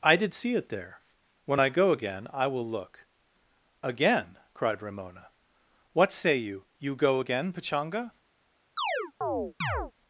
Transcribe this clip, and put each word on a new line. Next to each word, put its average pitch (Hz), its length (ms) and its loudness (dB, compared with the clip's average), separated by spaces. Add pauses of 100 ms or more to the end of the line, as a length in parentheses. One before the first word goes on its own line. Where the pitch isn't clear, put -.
I 160 120 8
did 196 180 -2
see 240 220 -4
it 185 140 -4
there. 92 320 -10 (440)
When 139 160 2
I 135 100 4
go 180 220 4
again, 104 400 -4
I 135 160 0
will 127 180 -2
look." 110 400 -8 (760)
"Again!" 131 540 2 (160)
cried 107 280 -2
Ramona. 95 460 -12 (680)
"What 190 200 4
say 160 240 2
you? 101 280 -6 (120)
You 139 180 -4
go 135 240 4
again 131 340 -2
Pachanga? 170 600 -4 (2000)